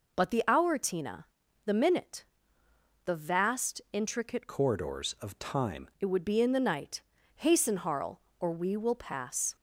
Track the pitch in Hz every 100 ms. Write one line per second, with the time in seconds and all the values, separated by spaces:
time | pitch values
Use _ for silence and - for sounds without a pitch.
0 | _ - 185 233 220 269 349 277 - 170
1 | 131 92 - _ _ _ - 208 311 349
2 | - - - _ _ _ _ _ _ _
3 | - 165 151 180 208 247 - - - 202
4 | 214 - 226 247 - - 139 98 76 69
5 | 71 - 107 - - 139 117 73 67 _
6 | 196 185 170 214 240 262 247 147 - -
7 | _ _ _ _ 302 339 - 190 175 139
8 | 85 185 _ _ 175 165 180 208 226 240
9 | - 143 123 - - -